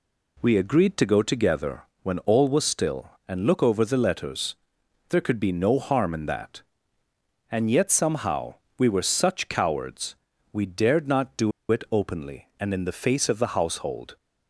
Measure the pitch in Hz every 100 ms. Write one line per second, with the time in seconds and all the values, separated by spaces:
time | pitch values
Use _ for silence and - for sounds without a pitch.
0 | _ _ _ _ 120 104 95 151 196 -
1 | 107 104 110 127 101 76 73 65 - _
2 | 95 90 - 113 143 147 - - 82 65
3 | - _ - 92 110 185 127 107 110 131
4 | 110 85 71 67 - - _ _ _ _
5 | _ 175 - 117 101 90 95 135 - 135
6 | 92 80 76 64 - - _ _ _ _
7 | _ _ _ _ _ 113 110 131 196 -
8 | 160 156 98 73 60 - _ - 123 95
9 | - - 180 - - - 87 71 65 -
10 | - - _ _ _ 104 98 87 110 160
11 | 143 135 131 - 110 - - 110 - 110
12 | 98 85 71 65 _ _ 101 95 90 -
13 | 123 139 - 107 117 101 82 - - 60
14 | 60 - _ _